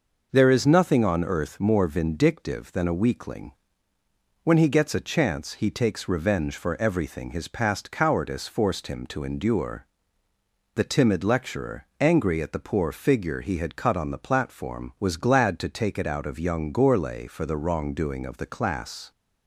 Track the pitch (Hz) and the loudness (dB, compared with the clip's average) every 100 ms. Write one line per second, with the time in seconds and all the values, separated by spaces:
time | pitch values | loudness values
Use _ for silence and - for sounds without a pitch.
0 | _ _ _ 131 131 127 139 175 175 135 | _ _ _ 6 6 6 6 6 6 4
1 | 104 85 87 87 73 - 101 107 90 82 | 4 2 0 -2 -4 -2 2 4 2 0
2 | 80 78 151 160 - 60 - 95 87 85 | -2 2 2 2 -8 -8 -6 -4 -2 0
3 | 120 104 - 52 55 _ _ _ _ _ | 0 0 -8 -12 -14 _ _ _ _ _
4 | _ _ _ _ - 165 160 151 151 - | _ _ _ _ 4 6 6 4 2 -4
5 | - - 123 71 - - 107 - 117 - | -2 0 0 0 -8 -4 -4 0 -2 -2
6 | - 87 90 98 73 - 90 80 110 90 | -4 0 0 0 -2 -4 -6 -2 -2 -2
7 | 73 - 64 85 - - 110 98 - - | -4 -8 -8 -8 -10 -2 -2 -2 -8 -2
8 | 160 113 73 67 - - 101 90 - 64 | 0 0 -2 -8 -6 -2 0 -2 -8 -10
9 | 64 - 69 71 104 107 62 57 _ _ | -8 -8 -6 -2 0 0 -2 -8 _ _
10 | _ _ _ _ _ _ _ - - - | _ _ _ _ _ _ _ -4 0 2
11 | 117 92 95 127 - 73 60 57 _ _ | 4 2 0 0 -2 -10 -10 -12 _ _
12 | 147 170 104 80 76 82 - 107 80 - | 2 4 2 0 -2 -6 -2 -2 -2 -2
13 | - 131 85 65 65 87 82 - 127 92 | 0 0 0 -6 -4 -4 -4 -2 -2 -2
14 | 73 69 - 131 120 - 65 62 62 _ | -4 -8 -2 -2 -2 -8 -10 -10 -12 _
15 | 95 80 120 131 110 82 - - 107 95 | -4 0 2 4 2 0 -8 -4 -4 -2
16 | 82 73 71 71 87 82 78 73 135 113 | -4 -4 -6 -4 -4 -2 -4 2 2 2
17 | 67 58 60 - 80 78 80 82 73 69 | 0 -8 -14 -8 -6 -2 -2 -2 -2 -2
18 | 76 65 65 64 - - 110 69 58 - | -4 -4 -8 -10 -12 -4 -4 -4 -8 -16
19 | - _ _ _ | -18 _ _ _